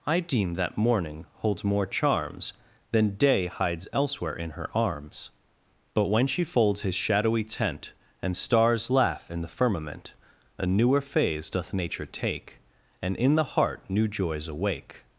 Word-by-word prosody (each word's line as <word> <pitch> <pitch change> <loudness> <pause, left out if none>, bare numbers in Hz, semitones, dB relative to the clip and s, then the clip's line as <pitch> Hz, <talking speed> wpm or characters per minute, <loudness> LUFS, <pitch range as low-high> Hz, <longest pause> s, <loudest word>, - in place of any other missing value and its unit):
I 165 +4 +3
deem 115 - 0
that 90 -2 -2
morning 90 -9 +1
holds 105 -1 -2
more 100 0 +2
charms - - 0 0.4
Than 110 -3 +3
day 115 -7 +4
hides 85 +1 -3
elsewhere 140 - -1
in 85 -1 -6
her 75 - -7
arms; 85 -10 -2 0.6
But 105 -2 +2
when 110 +5 +4
she 175 +6 +1
folds 105 - +2
his 95 -3 -1
shadowy 110 +3 +2
tent, 105 -7 -4 0.3
And 90 0 -1
stars 115 +3 +3
laugh 130 -8 +2
in 85 0 -4
the 85 - -6
firmament, 85 -9 -2 0.4
A - - -2
newer 120 +10 +4
phase 80 - 0
doth 90 0 -4
nature 90 -3 -3
take, - - -5 0.4
And 95 +2 -1
in 135 +5 +4
the 155 - +4
heart 130 - -1
new 110 +3 +2
joys 85 -7 -3
awake. 90 +5 -4
100 Hz, 160 wpm, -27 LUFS, 85-115 Hz, 0.6 s, day